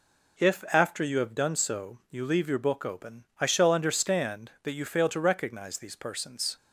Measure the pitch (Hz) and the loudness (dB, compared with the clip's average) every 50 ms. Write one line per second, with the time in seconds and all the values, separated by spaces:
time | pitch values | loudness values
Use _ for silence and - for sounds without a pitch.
0 | _ _ _ _ _ _ _ - 165 185 185 - - - - 160 170 - - - | _ _ _ _ _ _ _ 4 4 4 4 2 -4 2 4 4 4 4 2 -4
1 | 160 147 139 135 123 110 113 135 139 156 160 - - - 113 101 95 98 117 - | -4 0 2 0 0 0 0 -2 -2 0 0 -2 -2 -2 -4 -6 -6 -10 -16 -20
2 | _ _ - 123 127 131 160 180 160 156 143 123 120 143 135 - - 120 - 113 | _ _ -8 -8 -2 0 0 0 2 0 -2 0 0 0 0 0 -4 -8 -8 -8
3 | - 117 113 117 - _ _ - 143 135 - - 180 165 165 165 156 160 147 - | -12 -16 -16 -16 -20 _ _ -2 0 0 4 6 6 6 6 4 2 0 0 0
4 | - - 190 180 139 110 104 104 113 - - _ _ 147 143 143 143 - - 170 | 0 2 2 0 0 -2 -6 -8 -14 -20 -20 _ _ -8 -6 -6 -8 -2 0 2
5 | 165 160 - 165 156 180 180 180 151 117 117 101 101 95 - - - 101 - _ | 2 2 0 2 2 2 2 2 -4 -8 -8 -10 -12 -10 -10 -10 -10 -12 -14 _
6 | - 120 101 - - 131 123 120 - - - _ _ _ | -10 -8 -8 -8 -10 -10 -6 -6 -6 -6 -6 _ _ _